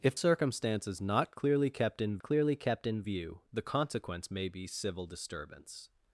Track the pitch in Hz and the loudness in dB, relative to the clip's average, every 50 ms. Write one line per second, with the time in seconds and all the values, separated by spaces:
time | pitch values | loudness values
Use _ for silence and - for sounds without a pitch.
0 | - 131 - - - 175 165 - 156 131 113 - - 113 110 101 - 101 95 90 | 4 2 2 4 4 4 6 6 4 0 2 0 0 0 0 0 0 -4 -4 -2
1 | 98 98 104 120 156 - - - - 143 143 143 143 135 - - 117 110 - - | 0 2 2 2 2 0 -4 0 2 4 4 4 4 2 2 2 0 0 2 0
2 | 110 104 104 95 - - 147 151 147 147 143 147 - 127 117 - - 117 110 110 | -2 -2 -2 -4 0 2 2 4 4 4 2 2 0 0 0 0 0 -2 -2 -2
3 | 98 104 98 90 85 80 82 87 _ _ - 110 - - - 139 151 143 - 117 | -2 -2 -2 -2 -4 -6 -10 -12 _ _ -6 -6 -4 0 0 0 0 0 -2 -6
4 | - - 87 87 87 - 95 95 95 92 90 92 92 90 - - - 101 87 92 | -4 -4 -8 -8 -8 -6 -6 -4 -4 -4 -6 -8 -10 -8 -8 -4 -4 -4 -4 -4
5 | 90 82 87 82 - - 87 76 76 - 78 73 - - - - - _ _ _ | -8 -8 -8 -12 -10 -8 -8 -8 -10 -10 -14 -18 -16 -16 -16 -16 -16 _ _ _
6 | _ _ | _ _